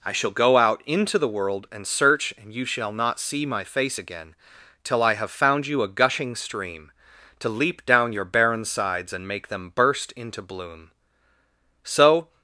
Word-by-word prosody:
I - - -5
shall - - -1
go 125 +2 +5
out 115 -3 +4
into 205 +7 0
the - - +1
world 100 -2 -5
and 105 -2 -14
search, 140 +8 +3
and 105 -1 -20
you 130 +2 -6
shall 120 -4 -4
not 115 +2 -2
see 145 0 -3
my 140 - -4
face 135 -1 -3
again 80 -2 -13 0.5
till 120 -1 -1
I 115 -1 +4
have 105 -1 -6
found 140 0 +2
you 145 -1 -1
a - - -2
gushing 130 +4 0
stream 85 -7 -9 0.5
to - - -3
leap 145 +11 -2
down 120 -3 +4
your 100 -2 -4
barren 115 +4 +2
sides 90 -4 -3
and 95 +1 -9
make 100 0 -7
them 90 -4 -10
burst 125 +3 +2
into 115 -3 -12
bloom!" 85 -4 -15 0.9
So 160 +3 +5
115 Hz, 185 wpm, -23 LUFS, 100-135 Hz, 0.9 s, go